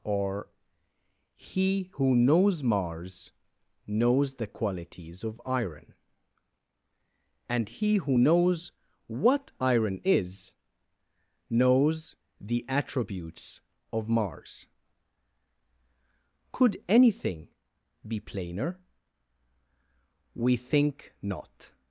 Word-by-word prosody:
or, 100 -1 -2 0.9
"he 190 0 -1
who 135 -2 +2
knows 160 +7 +5
Mars 90 -5 -2 0.6
knows 120 +6 +2
the 115 -4 -4
qualities 90 -4 -6
of 110 +1 -6
iron, 115 - -3 1.5
and 120 -4 -1
he 210 0 +1
who 140 -10 +2
knows 175 +6 +4 0.4
what 250 - +2
iron 115 -7 +2
is 95 - +1 0.9
knows 130 +7 +3 0.3
the 120 +4 -2
attributes 115 - -3 0.3
of 110 0 -3
Mars." 115 -5 -2 1.8
Could 250 -5 +2
anything 225 - +4 0.6
be 110 -1 -3
plainer? 105 - -5 1.5
We 125 +1 +2
think 145 +4 0
not. 100 -2 -8
120 Hz, 80 wpm, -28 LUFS, 100-155 Hz, 1.8 s, knows